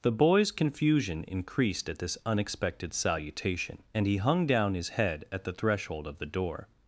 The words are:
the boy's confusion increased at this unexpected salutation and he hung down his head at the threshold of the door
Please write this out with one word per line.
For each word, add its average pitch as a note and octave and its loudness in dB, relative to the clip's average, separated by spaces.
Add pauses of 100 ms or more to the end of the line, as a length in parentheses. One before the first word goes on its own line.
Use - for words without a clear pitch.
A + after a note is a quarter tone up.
the A#2+ 4
boy's F3 6
confusion C#3+ 2
increased F#2+ 0
at D#2+ -6
this - -4
unexpected G2 -2
salutation E2+ -4 (100)
and G#2 2
he G2+ 4
hung D3+ 2
down A2 2
his F2 -4
head E2+ -2
at F#2+ -6
the F#2 -4
threshold F2 -2
of D2 -10
the - -6
door E2+ -4 (180)